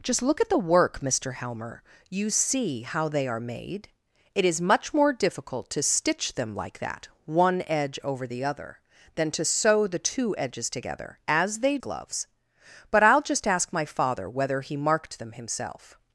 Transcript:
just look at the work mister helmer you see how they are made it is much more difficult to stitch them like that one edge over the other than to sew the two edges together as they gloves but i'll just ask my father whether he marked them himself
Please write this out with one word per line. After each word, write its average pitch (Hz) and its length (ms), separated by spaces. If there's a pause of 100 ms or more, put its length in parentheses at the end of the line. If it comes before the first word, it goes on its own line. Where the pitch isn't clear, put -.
just 247 200
look 294 180
at - 80
the 381 100
work 175 420
mister - 320
helmer 117 500 (260)
you 202 200
see 202 520
how 160 260
they 147 200
are 117 120
made 120 500 (440)
it 196 120
is 170 160
much 202 320
more 294 200
difficult 151 580
to 147 120
stitch - 500
them 110 220
like 92 240
that - 300 (160)
one 180 420
edge 147 360
over 131 220
the 123 180
other 139 380 (340)
than 160 160
to 160 140
sew 214 420
the 180 120
two - 380
edges 120 320
together - 580
as 185 320
they 277 180
gloves - 480 (640)
but 208 120
i'll 240 200
just - 240
ask 185 260
my 165 120
father 127 440
whether 135 320
he 143 160
marked 151 440
them 113 140
himself - 640 (180)